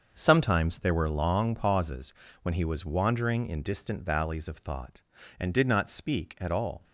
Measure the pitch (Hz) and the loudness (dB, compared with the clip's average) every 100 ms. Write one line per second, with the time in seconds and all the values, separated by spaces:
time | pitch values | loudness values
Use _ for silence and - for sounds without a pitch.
0 | _ - - 160 - 85 80 - 92 82 | _ 0 6 6 6 2 2 0 0 2
1 | 78 76 80 95 113 113 104 98 82 65 | 0 0 2 2 0 0 0 0 0 -6
2 | 67 - - - 90 87 82 78 78 82 | -10 -14 -20 -8 -4 -2 -2 -2 -2 0
3 | 101 117 117 117 120 80 73 101 - 101 | 0 0 0 -2 -2 -4 -4 -4 -4 -6
4 | 92 78 80 80 80 80 - 67 60 - | -2 -2 -2 -4 -8 -10 -8 -8 -8 -18
5 | _ - - - 92 104 131 104 - - | _ -20 -20 -6 0 2 4 2 0 -6
6 | - 120 80 - 90 87 117 - _ | -2 -4 -4 -8 -4 -2 -4 -8 _